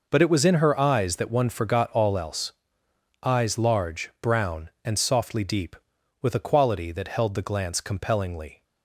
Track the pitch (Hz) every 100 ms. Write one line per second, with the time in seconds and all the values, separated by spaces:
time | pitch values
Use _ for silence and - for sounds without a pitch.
0 | _ 147 165 160 165 170 156 135 143 127
1 | 92 - 107 120 120 - 110 120 117 117
2 | 107 98 78 - - _ _ _ _ _
3 | _ _ 131 123 113 - 117 110 87 82
4 | - _ 120 113 98 80 80 _ - 104
5 | - 127 - 113 98 104 85 - _ _
6 | _ _ 123 117 - 151 131 95 85 85
7 | 95 - 113 101 - 101 92 - - 98
8 | - 107 92 85 76 - _ _